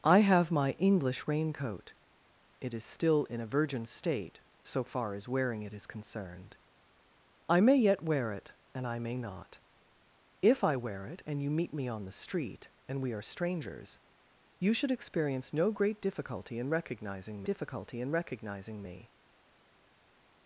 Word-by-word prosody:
I 175 +6 +10
have 185 -5 +7
my 145 -5 +3
English 180 -9 +4
raincoat; 150 - -2 0.7
it 125 -2 -6
is 115 -1 -5
still 155 +3 +3
in 120 0 -6
a 115 - -4
virgin 140 -1 0
state 115 - -3 0.2
so 130 - -1
far 120 -4 -3
as 100 +2 -7
wearing 125 -3 0
it 105 0 -9
is 105 - -10
concerned. 100 -4 -10 0.9
I 175 +2 +7
may 260 +6 +9
yet 205 -7 +6
wear 140 -9 0
it 100 - -12 0.2
and 130 -1 -4
I 120 0 -3
may 120 +1 -4
not. 100 -6 -9 0.8
If 235 +7 +7
I 150 - +5
wear 110 -6 -5
it 170 - -10
and 145 -2 -2
you 140 - -1
meet 165 +3 0
me 140 -4 -3
on 110 -4 -5
the 95 - -11
street - - -5 0.2
and 135 0 -3
we 125 -2 -2
are 105 - -5
strangers 175 - -4 0.6
you 200 +4 +4
should 275 +4 +2
experience 155 - -1
no 165 +8 +4
great 210 0 +1
difficulty 195 -10 -5
in 125 +5 -3
recognizing 105 - -4
difficulty 195 -9 -5
in 130 +5 -3
recognizing 110 - -4
me. 90 -1 -14
130 Hz, 160 wpm, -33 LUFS, 110-165 Hz, 0.9 s, I